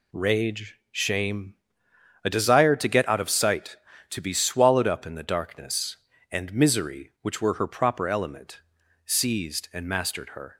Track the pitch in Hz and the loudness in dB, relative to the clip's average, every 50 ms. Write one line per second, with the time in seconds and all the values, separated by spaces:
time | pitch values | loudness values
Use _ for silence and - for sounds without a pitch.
0 | _ _ - 90 92 101 110 107 113 113 107 107 107 - - _ _ _ - - | _ _ -6 0 2 2 2 2 2 -2 -4 -6 -12 -14 -18 _ _ _ -6 -4
1 | - - 101 98 101 101 101 101 95 95 - _ _ _ _ _ _ _ _ _ | -2 0 0 0 0 -2 -4 -6 -8 -12 -18 _ _ _ _ _ _ _ _ _
2 | _ _ _ _ _ 98 92 113 104 117 123 139 156 156 147 - - 117 104 123 | _ _ _ _ _ -2 -2 0 4 6 6 8 8 6 4 2 0 2 2 2
3 | 127 - 110 101 95 - - - - 107 101 - - - - _ _ _ - - | 4 4 0 0 0 -2 0 2 2 2 2 0 -4 -12 -20 _ _ _ -20 -20
4 | - _ - - 85 95 90 - - - - 127 127 127 131 131 117 107 87 - | -16 _ -12 -6 -6 -4 -2 -2 -2 -2 4 6 6 6 6 6 2 0 -2 -2
5 | - 82 82 80 76 80 92 87 82 - - - 71 - - - - - - _ | -6 -12 -10 -10 -4 -2 -2 -2 -2 -6 -14 -20 -10 -6 -6 -6 -6 -6 -10 _
6 | _ _ _ _ _ _ - 90 92 90 98 120 151 151 123 113 82 71 69 69 | _ _ _ _ _ _ -6 -6 -6 -4 2 4 4 4 4 0 -2 -4 -8 -12
7 | 67 _ _ _ _ 107 - - 110 107 92 - 101 90 - - 127 123 117 - | -16 _ _ _ _ -6 -4 0 0 0 0 0 -4 -4 0 0 0 0 0 0
8 | 92 87 101 107 95 73 69 67 65 - - - _ _ _ _ _ _ _ _ | -4 -2 -2 -2 -4 -6 -8 -14 -18 -20 -20 -20 _ _ _ _ _ _ _ _
9 | _ - - - - 123 117 104 85 78 73 - - - - 90 87 87 95 92 | _ -4 -2 -2 0 0 -2 -2 -4 -6 -8 -10 -10 -8 -10 -10 -6 -2 -2 -2
10 | 90 - - 87 69 - - - 69 69 - | -2 -4 -8 -8 -14 -14 -14 -14 -14 -14 -14